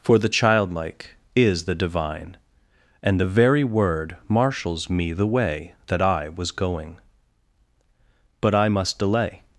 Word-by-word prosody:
For 115 - +6
the 110 0 0
childlike 100 -8 +1 0.2
is 100 -9 +3
the 95 -2 -2
divine, 80 -1 -5 0.7
and 95 -2 +2
the 95 - +1
very 125 +9 +4
word 90 -8 -1
"marshals 105 -9 0
me 90 -2 -2
the 100 +5 -1
way 90 -9 -2
that 90 0 -1
I 90 -6 +1
was 85 +2 -6
going." 85 -3 -6 1.4
But 105 -1 +2
I 105 +1 +4
must 95 -3 0
delay 105 +2 -1
95 Hz, 140 wpm, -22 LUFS, 85-110 Hz, 1.4 s, For